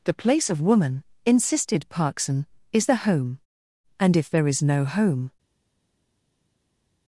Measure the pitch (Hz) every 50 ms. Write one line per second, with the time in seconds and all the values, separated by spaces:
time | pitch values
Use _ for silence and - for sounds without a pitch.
0 | _ - 165 - - 226 277 320 - - 180 147 151 190 240 214 160 131 131 135
1 | - - - _ _ 233 247 247 - - 311 294 - - - 160 - _ - 170
2 | 165 139 - - - - 135 139 143 _ - - _ _ - 226 - - 262 214
3 | - 214 185 143 127 123 127 - _ _ _ _ _ _ _ _ _ _ _ -
4 | 196 185 175 170 143 - - 165 151 143 135 - 151 143 143 143 139 139 156 202
5 | 220 196 143 127 127 131 _ _ _ _ _ _ _ _ _ _ _ _ _ _
6 | _ _ _ _ _ _ _ _ _ _ _ _ _ _ _ _ _ _ _ _
7 | _ _ _